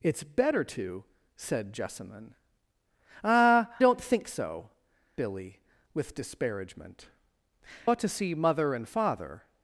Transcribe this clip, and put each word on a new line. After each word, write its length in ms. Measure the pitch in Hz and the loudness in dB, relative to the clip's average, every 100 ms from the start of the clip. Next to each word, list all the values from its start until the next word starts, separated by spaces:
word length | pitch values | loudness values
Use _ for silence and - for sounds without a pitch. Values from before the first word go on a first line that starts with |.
"It's 220 | 170 - | -2 -2
better 400 | - - 269 269 | -4 0 2 0
to," 420 | 135 - 92 92 - _ _ | -4 -6 -8 -8 -14 _ _
said 380 | _ - 131 101 | _ -4 -4 -4
Jessamine. 640 | 113 95 - 95 101 110 - _ _ _ _ _ _ _ - | -8 -8 -8 -14 -16 -18 -20 _ _ _ _ _ _ _ -6
"Ah, 500 | 208 233 240 233 233 - | 4 6 8 6 4 4
don't 220 | 254 247 | 6 6
think 260 | - 240 - | 0 0 0
so," 440 | - 87 82 107 _ _ _ _ - | -6 -6 -6 -12 _ _ _ _ -6
Billy, 440 | 117 95 95 - _ _ _ | -6 -6 -12 -18 _ _ _
with 220 | 160 131 | -6 -6
disparagement. 960 | - 117 - 123 101 92 - 90 85 - _ _ _ _ _ - - - | -8 -12 -4 -4 -4 -10 -14 -18 -20 -20 _ _ _ _ _ -20 -6 -2
"Ought 140 | 240 | 0
to 80 | 208 | -2
see 260 | - 190 | -4 -4
mother 400 | 156 160 160 147 | 0 2 2 0
and 140 | 123 110 | -2 -4
father. 580 | 226 208 107 73 78 _ _ | -2 -2 -2 -8 -14 _ _